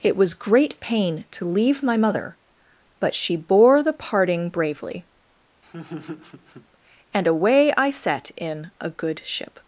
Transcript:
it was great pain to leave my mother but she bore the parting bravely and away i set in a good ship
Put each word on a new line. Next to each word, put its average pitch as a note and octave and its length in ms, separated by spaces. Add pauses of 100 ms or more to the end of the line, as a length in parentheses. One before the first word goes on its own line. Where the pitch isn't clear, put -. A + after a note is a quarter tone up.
it - 140
was F#3 180
great B3 460
pain F#3+ 520
to - 140
leave A#3 380
my A#3+ 120
mother G#3+ 420 (640)
but F3+ 140
she - 220
bore A3 480
the D4+ 100
parting F3 560
bravely E3 580 (2000)
and G3 140
away A3 480
i C#4 160
set E3 480
in D#3 420
a E3+ 100
good D#3+ 360
ship - 320 (100)